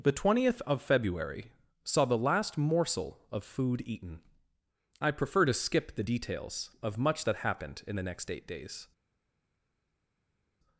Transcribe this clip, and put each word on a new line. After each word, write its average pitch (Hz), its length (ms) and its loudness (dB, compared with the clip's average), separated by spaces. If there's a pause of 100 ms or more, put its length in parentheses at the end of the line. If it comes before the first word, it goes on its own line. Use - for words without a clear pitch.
The 143 80 6
twentieth 233 520 2
of 139 180 0
February 87 680 2 (320)
saw - 220 4
the 123 120 4
last 151 400 0
morsel 147 760 0
of 110 120 -4
food 123 420 -2
eaten. 90 400 -10 (760)
I 147 120 2
prefer - 340 2
to 131 80 4
skip - 400 0
the 107 100 -4
details - 840 -4
of 104 140 -4
much 147 280 0
that 110 120 2
happened 80 480 -4
in 104 120 -6
the 95 80 -4
next 92 260 -8
eight - 160 -8
days. - 400 -12 (1900)